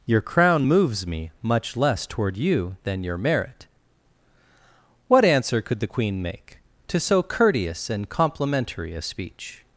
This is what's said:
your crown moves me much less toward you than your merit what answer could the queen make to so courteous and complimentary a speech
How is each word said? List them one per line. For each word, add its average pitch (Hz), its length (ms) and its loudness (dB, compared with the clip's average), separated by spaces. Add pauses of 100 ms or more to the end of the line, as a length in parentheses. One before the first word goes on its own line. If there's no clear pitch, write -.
your 113 160 4
crown 170 460 2
moves 131 400 2
me 82 260 -6 (100)
much 117 340 -2
less 127 300 0
toward 98 320 -4
you 107 460 -2
than 95 200 -4
your 87 140 -4
merit 120 500 -4 (1400)
what 247 180 6
answer 131 360 2
could 110 180 -4
the 104 80 -2
queen 101 360 -2
make - 360 -10 (300)
to 175 120 -2
so 190 220 2
courteous 120 680 0
and 104 180 -4
complimentary 139 880 -2
a 80 80 -6
speech - 600 -12 (140)